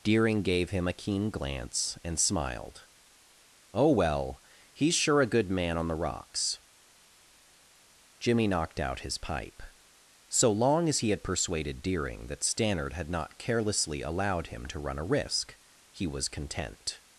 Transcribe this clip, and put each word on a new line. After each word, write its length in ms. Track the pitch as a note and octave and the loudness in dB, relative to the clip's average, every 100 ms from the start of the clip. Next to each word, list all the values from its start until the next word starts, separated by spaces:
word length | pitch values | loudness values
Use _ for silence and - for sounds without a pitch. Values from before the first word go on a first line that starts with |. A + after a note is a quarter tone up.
Deering 380 | G#2+ A2 A2+ G#2+ | 4 4 4 2
gave 300 | F#2+ F2+ F2 | 2 2 2
him 160 | G2 F2 | 0 -2
a 60 | |
keen 360 | - - G2 G#2+ | -2 -2 0 0
glance 680 | D#2+ C#2 C2+ B1 - - - | -2 -4 -6 -4 -4 -4 -6
and 160 | E2+ D#2+ | -6 0
smiled. 680 | - F#2+ C2+ A1+ - - - - - - - - - - - | 0 0 -2 -6 -12 -16 -20 -20 -20 -20 -20 -20 -20 -20 -6
"Oh, 180 | G2+ D#3 | 4 6
well; 500 | A#2 E2 C#2+ C2+ C2+ - - - | 6 4 2 -2 -8 -16 -20 -20
he's 220 | - D3 | 0 2
sure 260 | - - D3 | 2 4 4
a 60 | B2 | 6
good 240 | A#2 F#2 | 4 2
man 260 | F#2+ E2+ E2+ | 2 2 0
on 120 | E2 | 0
the 60 | |
rocks." 680 | D#2+ E2 G1+ - - - - - - - - - - - - - - - - _ - - - | 0 -2 -4 -8 -4 -4 -4 -14 -20 -20 -20 -20 -20 -20 -20 -20 -20 -20 -20 _ -20 -20 -4
Jimmy 300 | - A#2 G#2+ | 2 4 4
knocked 320 | F2+ D#2+ - | 2 0 -2
out 200 | C2+ C2 | -4 -4
his 180 | D#2 - | -6 -8
pipe. 440 | - D2+ G#1 - - - - - - - - | -4 -6 -6 -14 -18 -18 -20 -20 -20 -20 -2
So 240 | - B2 | 2 4
long 360 | G#2 B2+ D#3 E3 | 4 4 4 2
as 120 | C#3 | 2
he 100 | A2 | 2
had 140 | F#2+ | 0
persuaded 580 | - F2+ - E2 C#2+ C2 | 0 -2 0 -2 -2 -4
Deering 460 | F#2 F2+ C2+ G#1+ A#1+ | -2 0 -2 -6 -10
that 160 | C#2+ | -4
Stannard 480 | - - A2 F2+ C#2+ | -2 0 0 0 -2
had 180 | D#2 D#2 | -6 -4
not 280 | F2 C#2+ - | -4 -6 -8
carelessly 640 | - A#2 G#2+ G2 - D2 | -2 0 2 0 -2 -2
allowed 460 | B1 F2 G2+ F2 D#2 | -2 -2 0 -2 -4
him 180 | A#1 B1+ | -10 -8
to 120 | D2+ | -6
run 200 | C#2+ C#2 | -4 -4
a 60 | |
risk 520 | E2+ C3+ - - - - - - - | 0 0 0 -4 -6 -14 -20 -20 -20
he 160 | - F2+ | -6 -4
was 220 | C#2 - | -2 -6
content. 720 | - C#2 - A1+ G1+ - - - | -6 -6 -6 -8 -8 -10 -12 -20